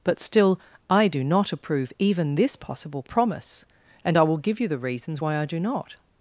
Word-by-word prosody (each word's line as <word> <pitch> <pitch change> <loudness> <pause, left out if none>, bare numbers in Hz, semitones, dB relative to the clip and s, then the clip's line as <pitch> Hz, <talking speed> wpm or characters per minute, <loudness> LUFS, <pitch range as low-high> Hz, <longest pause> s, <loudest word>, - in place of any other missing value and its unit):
But 175 - 0
still 195 -4 +4 0.3
I 205 +3 +6
do 145 -8 -2
not 185 +7 +2
approve 140 -4 -3
even 175 -7 +1
this 235 - +3
possible 140 -4 -9
promise; 235 - -2 0.4
and 175 -2 +3
I 165 - +8
will 160 0 +3
give 215 - -2
you 235 - 0
the 150 - -3
reasons 130 +5 -6
why 155 -1 -1
I 150 - -1
do 165 +3 -5
not. 225 +10 -4
165 Hz, 205 wpm, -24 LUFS, 150-200 Hz, 0.4 s, I